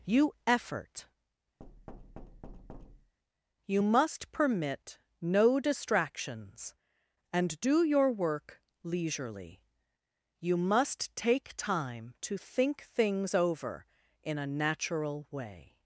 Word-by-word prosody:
You 275 +10 +4
effort. 240 0 0 2.6
You 200 0 +2
must 245 +10 +3
permit 195 - -1 0.2
no 210 +10 +5
distractions 140 - -2 0.6
and 175 -3 0
do 290 - +4
your 280 -4 +5
work 165 -8 -3 0.2
leisurely. 130 - -5 0.7
You 175 +1 0
must 210 +10 +1
take 240 +4 +1
time 125 - -4
to 200 - -4
think 260 +8 -1
things 195 -4 0
over 175 -4 0 0.4
in 155 -1 -4
a 140 - -4
natural 150 0 -2
way. 105 - -11
175 Hz, 90 wpm, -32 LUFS, 145-235 Hz, 2.6 s, no